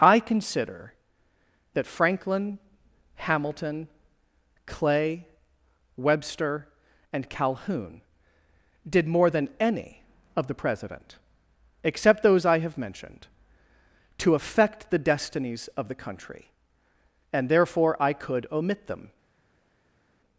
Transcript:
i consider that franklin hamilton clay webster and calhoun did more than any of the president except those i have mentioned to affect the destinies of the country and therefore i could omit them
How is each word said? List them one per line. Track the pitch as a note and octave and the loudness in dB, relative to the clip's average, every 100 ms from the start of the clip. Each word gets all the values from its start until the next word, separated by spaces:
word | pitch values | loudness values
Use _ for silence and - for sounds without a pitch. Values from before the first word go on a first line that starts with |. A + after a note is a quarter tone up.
i | E3 A3+ | 8 6
consider | - A3 - D3 A2 F2+ - _ _ _ _ _ _ _ _ | 2 -4 -2 -4 -6 -10 -18 _ _ _ _ _ _ _ _
that | D3 | -6
franklin | B2+ - F3 F#3 G3 F#3+ G3+ G3+ _ _ _ _ _ | -6 0 0 0 -4 -4 -4 -10 _ _ _ _ _
hamilton | - - D#3 D3 D3 D#3 D3+ D#3+ _ _ _ _ _ _ _ | -12 -2 -2 -2 -6 -8 -8 -14 _ _ _ _ _ _ _
clay | - - D3+ D3 D#3 E3+ F3 _ _ _ _ _ _ | -18 -2 2 2 0 -4 -12 _ _ _ _ _ _
webster | - C#3 D3+ - - D3+ D3+ D3 _ _ _ _ | -2 2 2 -2 -4 -4 -4 -10 _ _ _ _
and | C#3+ B2+ | -8 -6
calhoun | - C3+ C3 - E3 F2+ E2+ _ _ _ _ _ _ _ _ D#3+ | -2 -2 -2 -6 -6 -6 -16 _ _ _ _ _ _ _ _ 0
did | F3+ D#3+ | 2 4
more | E3+ F3 | 4 4
than | D#3 C#3 - | 2 -4 -2
any | A3+ F#3 - - _ _ _ | -2 -2 -8 -20 _ _ _
of | - C3 | -6 -4
the | |
president | C3 C#3+ G#2+ G2+ - - - _ _ _ _ _ _ | -4 -2 -4 -8 -14 -18 -20 _ _ _ _ _ _
except | D#3+ - G#3+ G#3+ | -4 4 4 6
those | G#3+ F#3+ | 4 4
i | E3+ E3 | 4 2
have | D#3+ D3 | 0 -8
mentioned | A2 - - - - _ _ _ _ _ _ _ _ - | -12 -12 -20 -20 -20 _ _ _ _ _ _ _ _ -2
to | F#3+ | 2
affect | D3+ - - G#3+ - - | 2 2 2 2 2 -6
the | E3+ | -2
destinies | C#3+ C#3+ - D#3 B2+ A#2 - - | 0 -2 -2 -6 -6 -8 -10 -10
of | A2+ | -10
the | |
country | C3 - F#2+ - - - _ _ _ _ _ _ _ _ | -10 -12 -14 -16 -20 -20 _ _ _ _ _ _ _ _
and | C#3+ B2+ | -4 2
therefore | D#3+ F3 - D#3+ - | 2 4 2 0 2
i | C#3+ | -2
could | D3 - B2+ A#2 | -2 -6 -6 -4
omit | D#3 F3 G3+ - | -4 -4 -6 -8
them | F2 G#2+ _ _ _ _ _ _ _ _ _ _ _ _ | -12 -14 _ _ _ _ _ _ _ _ _ _ _ _